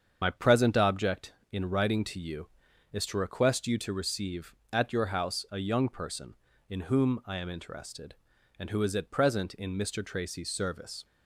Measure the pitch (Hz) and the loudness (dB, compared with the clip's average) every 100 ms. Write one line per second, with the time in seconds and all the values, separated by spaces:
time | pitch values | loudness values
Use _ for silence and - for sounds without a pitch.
0 | _ _ 92 - 123 120 120 113 101 98 | _ _ -2 2 8 8 8 6 4 4
1 | 104 90 - _ _ 101 92 98 104 110 | 0 -2 -8 _ _ -6 0 2 2 2
2 | 101 98 82 76 87 _ _ _ _ 104 | 0 -6 -6 -8 -10 _ _ _ _ -6
3 | - 101 92 - 127 127 - 117 - 95 | -4 -2 -2 2 2 4 -2 -2 -2 -4
4 | 92 - 95 87 - _ _ 113 117 117 | -4 -4 -4 -6 -10 _ _ -2 0 0
5 | 104 95 87 - - 98 95 117 131 - | 0 -2 -2 -4 -8 -6 0 0 0 -2
6 | 78 - 64 - _ _ _ 95 87 135 | -10 -10 -12 -18 _ _ _ -8 2 4
7 | 131 123 - 95 90 87 - - - - | 4 0 -4 -6 -6 -8 -10 -12 -12 -14
8 | 82 - _ _ _ - 92 107 104 101 | -16 -18 _ _ _ -12 -4 0 2 0
9 | - - 139 110 90 - 95 92 104 - | -2 2 4 4 -4 -6 -4 -2 -2 -4
10 | 95 95 87 - 85 - 95 80 - - | -6 -6 -6 -8 -8 -4 -4 -4 -12 -14
11 | - _ | -16 _